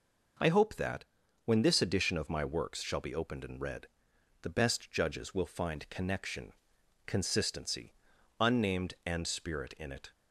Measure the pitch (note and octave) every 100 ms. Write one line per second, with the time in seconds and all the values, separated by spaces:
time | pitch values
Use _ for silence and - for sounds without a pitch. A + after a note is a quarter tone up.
0 | _ _ _ _ - E3 G#3+ - B1+ B1+
1 | - _ _ _ - A2 D3+ F3 F#2+ F#2+
2 | - E2+ D2+ D#2+ C#2 D#2+ - - - D2
3 | C#2 C#2+ E2 C#2+ B1 B1+ C2+ B1 - _
4 | _ _ _ _ E2+ G2 A#2 - - -
5 | E2 C2 - F#2+ E2+ - E2+ D2+ - -
6 | F#2 F#2+ - - A#1 - _ _ _ _
7 | - G2+ - A2 - C#2+ B1+ B1 A#1+ _
8 | _ _ _ _ A2+ B2 G2+ F#2 F2+ -
9 | - E2+ E2 - - D2+ B1+ - D2 C2+
10 | - _ _